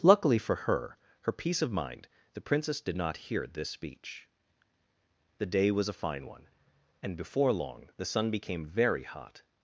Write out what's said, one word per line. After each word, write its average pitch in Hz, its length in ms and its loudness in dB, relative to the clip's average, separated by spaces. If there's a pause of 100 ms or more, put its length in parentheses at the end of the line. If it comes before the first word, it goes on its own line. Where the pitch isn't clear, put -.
Luckily 165 360 8
for - 160 0 (120)
her 65 300 0 (240)
her - 100 0
peace - 300 -4
of 135 100 0
mind, 67 360 -4 (260)
the 104 80 -10
Princess 151 400 -2
did 85 160 -4
not 85 320 -4
hear 90 180 -2
this 76 240 -8
speech. - 600 -12 (1120)
The 107 60 -2
day 98 260 4
was 101 160 2
a 101 60 -4
fine 78 340 -6
one, - 220 -18 (520)
and 95 140 -6
before 127 380 0
long 65 440 -6
the 92 80 -6
sun 110 240 0
became 95 360 -4
very 90 400 0
hot. - 400 -16 (180)